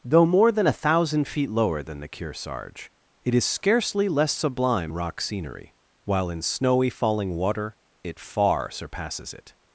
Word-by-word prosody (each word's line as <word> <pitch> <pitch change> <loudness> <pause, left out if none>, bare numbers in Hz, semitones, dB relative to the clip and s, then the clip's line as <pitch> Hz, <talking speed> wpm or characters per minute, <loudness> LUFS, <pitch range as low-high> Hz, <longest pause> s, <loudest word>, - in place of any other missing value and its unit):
Though 165 +7 +7
more 195 +7 +6
than 210 -4 +2
a - - +5
thousand 155 -2 +2
feet 145 -2 -2
lower 110 -10 0
than 75 -2 -11
the 75 - -11
Kearsarge, - - -10 0.3
it 125 - -1
is 125 - +4
scarcely 205 -1 +2
less 150 -3 +2
sublime 125 - -1
rock 85 0 -6
scenery, 95 -8 -6 0.3
while 95 -3 -1
in 85 -1 -7
snowy, 130 +5 +2
falling 105 -7 -1
water 105 +5 -2 0.3
it - - -9
far - - 0
surpasses - - -8
it. - - -21
125 Hz, 160 wpm, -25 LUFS, 95-155 Hz, 0.3 s, Though